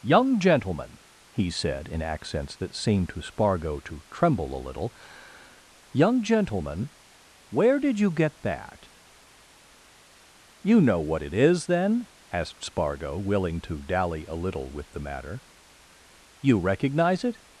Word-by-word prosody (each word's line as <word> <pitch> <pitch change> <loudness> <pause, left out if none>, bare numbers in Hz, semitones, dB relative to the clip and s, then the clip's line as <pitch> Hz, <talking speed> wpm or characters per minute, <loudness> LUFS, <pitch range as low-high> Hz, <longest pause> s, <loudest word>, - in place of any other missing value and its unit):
"Young 250 +1 +5
gentleman!" 120 - +2 0.3
he 90 - -1
said, 75 -4 -3
in 80 +1 -6
accents 80 -3 -6
that - - -8
seemed 95 -5 +1
to - - -10
Spargo 85 -9 -1
to - - -13
tremble 65 +1 +1
a - - -8
little, 65 +1 -7 1.0
"young 220 - +5
gentleman, 175 - 0 0.6
where 260 +5 +5
did 275 -7 +1
you 205 -1 +5
get 160 -2 0
that?" - - -7 1.7
"You 220 +2 +7
know 85 - +5
what 80 0 -2
it 75 +2 -9
is, 150 - +5
then?" 200 +7 +2 0.2
asked - - -5
Spargo, 70 +5 -4
willing 95 -4 -1
to 75 -5 -9
dally 85 0 -2
a 80 - -9
little 85 -6 -5
with 75 0 -12
the - - -10
matter. 70 0 -10 1.0
"You 130 -6 +5
recognize 140 - +2
it?" 240 -2 -1
95 Hz, 135 wpm, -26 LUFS, -, 1.7 s, You